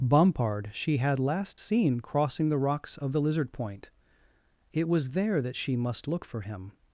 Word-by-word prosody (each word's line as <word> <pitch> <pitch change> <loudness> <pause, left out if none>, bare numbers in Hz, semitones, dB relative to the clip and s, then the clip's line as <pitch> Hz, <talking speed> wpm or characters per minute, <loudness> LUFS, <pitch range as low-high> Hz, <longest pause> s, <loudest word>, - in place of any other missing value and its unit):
Bompard 125 - +4
she 155 +5 0
had 135 +1 +2
last 155 +10 -1
seen 165 - +2
crossing 150 +4 0
the 150 -2 +2
rocks 145 +3 -1
of 140 -4 -4
the 155 - +2
Lizard 150 -3 +1
point. 110 -5 -8 0.8
It 165 +1 0
was 160 -6 +1
there 190 0 +1
that 125 0 -5
she 130 -2 -1
must 120 +3 -3
look 170 +2 -2
for 115 - -8
him. 100 -1 -10
140 Hz, 180 wpm, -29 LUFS, 120-155 Hz, 0.8 s, Bompard